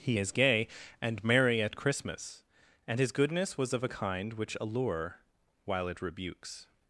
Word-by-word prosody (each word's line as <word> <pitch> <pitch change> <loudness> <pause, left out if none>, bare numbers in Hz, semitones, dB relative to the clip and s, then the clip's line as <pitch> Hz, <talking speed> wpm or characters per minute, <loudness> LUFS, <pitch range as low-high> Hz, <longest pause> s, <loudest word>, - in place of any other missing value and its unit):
He 125 -7 +1
is 100 -1 0
gay 115 -1 +5 0.3
and 115 -3 -2
merry 120 -1 +6
at 105 0 -1
Christmas, 140 -1 -3 0.4
and 115 +2 -2
his 130 -2 +4
goodness 170 - +1
was 130 -2 -1
of 125 - 0
a 130 - 0
kind 100 -2 -4
which 110 -1 -5
allure 110 -7 -3 0.4
while 90 -3 -2
it 90 0 -8
rebukes. 90 0 -8
115 Hz, 165 wpm, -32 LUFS, 100-130 Hz, 0.4 s, merry